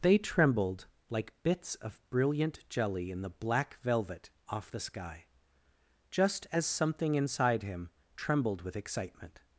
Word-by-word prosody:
They 190 Hz, +3 st, +9 dB
trembled 130 Hz, -, +3 dB, 0.2 s
like 110 Hz, -2 st, -3 dB
bits 175 Hz, +2 st, 0 dB
of 110 Hz, 0 st, -11 dB
brilliant 145 Hz, +4 st, +1 dB
jelly 95 Hz, -6 st, -1 dB
in 90 Hz, 0 st, -6 dB
the 95 Hz, -, -5 dB
black 115 Hz, +9 st, -1 dB
velvet 115 Hz, -8 st, -1 dB, 0.2 s
off -, -, -6 dB
the -, -, -7 dB
sky, -, -, -8 dB, 0.8 s
just 195 Hz, +1 st, +2 dB
as 165 Hz, -1 st, +2 dB
something 155 Hz, -1 st, +2 dB
inside 125 Hz, -5 st, +3 dB
him 90 Hz, -3 st, -7 dB, 0.3 s
trembled 115 Hz, -, +1 dB
with 90 Hz, +2 st, -8 dB
excitement. 105 Hz, -, -7 dB
125 Hz, 140 wpm, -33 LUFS, 100-155 Hz, 0.8 s, They